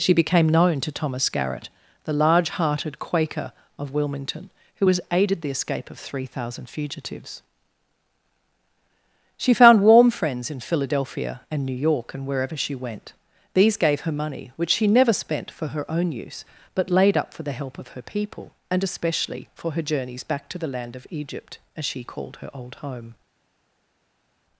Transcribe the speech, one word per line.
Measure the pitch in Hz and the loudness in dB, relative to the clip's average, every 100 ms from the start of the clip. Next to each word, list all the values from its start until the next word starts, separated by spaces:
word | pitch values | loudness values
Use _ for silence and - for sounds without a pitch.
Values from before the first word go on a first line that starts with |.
She | - | 4
became | 165 160 180 160 | 4 4 4 6
known | 160 180 147 | 4 4 2
to | 151 | -4
Thomas | - 147 127 - | -4 -4 -2 -2
Garrett, | 143 131 127 - _ _ _ | -2 -4 -6 -12 _ _ _
the | - | -4
large | 147 151 170 170 | 2 4 4 2
hearted | - 160 147 165 - | -2 0 0 -4 -8
Quaker | - 165 160 - 139 _ _ - | -2 0 0 -4 -8 _ _ -10
of | 135 | -4
Wilmington, | 143 147 139 135 - 190 _ _ _ | -2 -2 -4 -8 -10 -14 _ _ _
who | 190 | 2
has | 180 - | 2 0
aided | 180 190 185 | 0 2 0
the | 151 | -2
escape | 131 - 131 - | -4 -4 -6 -6
of | 147 | -14
three | - 135 131 | -8 -6 -6
thousand | 147 120 120 123 | -6 -6 -8 -10
fugitives; | - 147 147 - - - - _ _ _ _ _ _ _ _ _ _ _ _ _ _ _ _ _ _ _ _ | -6 -6 -8 -10 -12 -12 -18 _ _ _ _ _ _ _ _ _ _ _ _ _ _ _ _ _ _ _ _
she | - | 2
found | 247 240 220 | 8 10 10
warm | 202 233 247 | 10 8 8
friends | - 160 123 120 | 2 -2 -2 -6
in | 139 | -8
Philadelphia | - 160 135 143 135 - 123 127 _ | -2 -2 0 -2 -2 -4 -6 -8 _
and | 151 135 | -4 -2
New | 127 | 0
York, | 151 143 - | 0 0 -2
and | 135 135 | -8 -4
wherever | 135 131 151 | -2 -4 -4
she | - 131 | -6 -6
went. | 123 104 - _ _ _ _ | -8 -10 -14 _ _ _ _
These | 185 214 - | 4 4 4
gave | 160 147 | 0 2
her | 165 | -2
money, | 147 151 135 123 - | -2 -4 -6 -12 -6
which | 165 | -2
she | - 208 | 2 4
never | 226 247 | 6 4
spent | - - 135 - | 2 -2 -4 -4
for | - 151 | -8 -4
her | 147 - | -4 -2
own | 160 175 | 0 0
use", | 123 76 - - - _ - | -2 -8 -14 -18 -20 _ -4
but | 180 | 2
laid | 180 202 165 | 4 6 4
up | - | -2
for | - | -8
the | 147 | -8
help | 123 135 - | -6 -8 -10
of | - | -12
her | 131 | -14
people, | - 208 208 - 98 _ _ | -8 -6 -6 -8 -14 _ _
and | 185 185 | -2 -2
especially | - 170 160 - - 123 | -2 -4 -2 -6 -8 -10
for | - 165 | -8 -6
her | 151 | -4
journeys | 151 147 127 127 | -2 -2 -2 -10
back | - 143 _ | -4 -6 _
to | 170 | -8
the' | 156 127 | -6 -4
land | 120 123 | -6 -10
of | - | -10
Egypt,' | 156 143 110 _ - _ - | -8 -8 -10 _ -20 _ -8
as | |
she | 143 131 | -8 -8
called | 120 - 131 - | -10 -8 -10 -10
her | - | -12
old | 135 123 - | -12 -12 -10
home. | 143 123 117 113 _ _ _ _ _ _ _ _ _ _ _ _ _ | -10 -10 -12 -18 _ _ _ _ _ _ _ _ _ _ _ _ _